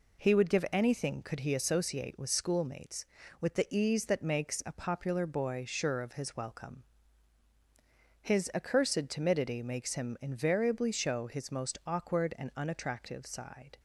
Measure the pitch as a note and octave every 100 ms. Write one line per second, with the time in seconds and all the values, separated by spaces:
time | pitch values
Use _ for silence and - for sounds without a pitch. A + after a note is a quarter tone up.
0 | _ - G3+ G3+ F#3 G3 E3+ F#3+ A#3 A#3
1 | D3 C#3 - C#3+ C#3 C3+ - E3 F3 C#3
2 | B2 - C3+ - - F3 D3 - - -
3 | - - - - E3 - - G3+ G#3+ A3
4 | - G3+ D#3+ D3+ D3+ - - - - F3
5 | F3+ F3+ F3 C#3+ C3 B2+ B2 - D#3 B2+
6 | B2 - C#3 - A2+ - - C3 - _
7 | _ _ _ _ _ _ _ _ _ _
8 | _ _ - G3+ F3+ - - C4 C#4 -
9 | C#3+ - D#3+ E3 B2+ A#2+ A#2+ B2+ - -
10 | A#2+ A#2 C#3 B2 D#3 F#3+ A#3 A3+ A#3+ -
11 | D3+ B2 A#2 C#3+ - C3+ B2+ - - E3+
12 | - F3 E3 - C3 - D3 E3 C#3+ A#2+
13 | - B2+ C3+ - A#2+ B2+ C#3 -